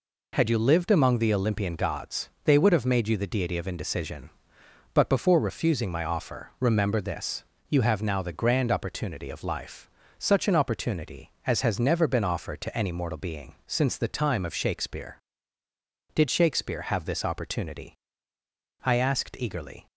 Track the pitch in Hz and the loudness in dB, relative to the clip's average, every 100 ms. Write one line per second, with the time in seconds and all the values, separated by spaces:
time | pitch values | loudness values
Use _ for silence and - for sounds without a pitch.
0 | _ _ _ - 113 113 117 170 170 190 | _ _ _ 0 2 2 4 4 4 4
1 | 131 120 110 104 101 104 92 82 85 73 | 6 4 2 2 0 0 -4 0 -2 -2
2 | - - - _ - 147 190 165 120 123 | -8 -10 -10 _ 4 6 6 4 4 2
3 | 107 104 92 104 87 87 87 87 78 92 | 2 0 0 0 0 -2 -4 -6 -4 -4
4 | 80 76 71 _ _ _ - - _ - | -4 -8 -12 _ _ _ -20 -20 _ 0
5 | 131 131 - 175 104 - 165 139 101 85 | 2 2 4 4 4 0 0 0 -2 -2
6 | 80 82 - - - _ 123 107 101 107 | -2 -4 -4 -14 -14 _ 2 4 4 0
7 | 95 82 - - _ _ _ 143 117 104 | -2 -6 -6 -10 _ _ _ 2 4 2
8 | 107 98 90 82 117 127 123 98 95 - | 0 0 -2 0 2 2 2 0 -2 -6
9 | 98 76 69 73 90 73 - - - _ | -6 -6 -8 -6 -4 -6 -8 -16 -20 _
10 | _ _ - 202 - 175 - 113 - 92 | _ _ 0 2 4 2 2 -2 -2 -4
11 | 76 69 60 _ - 117 123 101 123 160 | -6 -14 -16 _ -2 0 0 0 0 2
12 | 151 120 95 85 - 76 - 123 98 87 | 2 2 2 -2 -4 -6 -6 -2 -2 -2
13 | 85 80 90 78 64 - - - 139 - | -4 -4 -6 -6 -10 -20 -10 0 0 0
14 | 113 - 151 117 87 - 113 90 - 78 | -4 -2 0 0 -2 -2 -4 -4 -6 -8
15 | - - _ _ _ _ _ _ _ _ | -10 -16 _ _ _ _ _ _ _ _
16 | _ - 147 - 165 - - 80 - 95 | _ 0 2 4 2 2 -6 -6 -2 -2
17 | 82 85 92 82 82 - 85 73 - _ | -2 -2 -2 -4 -4 -4 -4 -8 -12 _
18 | _ _ _ _ _ _ _ _ 131 123 | _ _ _ _ _ _ _ _ -2 0
19 | 131 135 - - 120 87 76 - _ | 0 -2 -4 -6 -6 -6 -10 -14 _